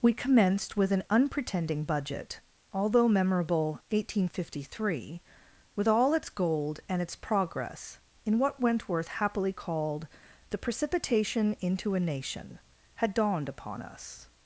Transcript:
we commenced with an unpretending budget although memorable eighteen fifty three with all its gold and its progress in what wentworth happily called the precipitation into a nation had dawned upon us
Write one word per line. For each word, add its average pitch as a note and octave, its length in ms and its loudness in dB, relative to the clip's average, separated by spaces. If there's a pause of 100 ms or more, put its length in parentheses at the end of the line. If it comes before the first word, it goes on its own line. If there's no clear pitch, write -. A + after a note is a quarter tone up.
we A#3 100 6
commenced G#3 600 4
with F#3+ 160 4
an F#3+ 200 2
unpretending F#3+ 720 0
budget C#3+ 560 -4 (340)
although G#3+ 340 4
memorable F3+ 760 2 (100)
eighteen G#3 360 0
fifty - 420 -6
three F3 520 -4 (540)
with G3+ 120 2
all A#3+ 280 4
its D#4+ 120 -2
gold D#3 520 0 (100)
and F3 140 0
its E3 120 -6
progress - 840 -4 (260)
in A3 140 2
what C#4 200 0
wentworth A3+ 500 0
happily G3 440 -2
called D#3 540 -4 (420)
the G3+ 80 -4
precipitation A3 1000 0
into F#3+ 340 -2
a F#3+ 60 0
nation D3+ 580 -6 (380)
had G#3+ 180 0
dawned G3 340 0
upon - 360 -10
us - 440 -16 (180)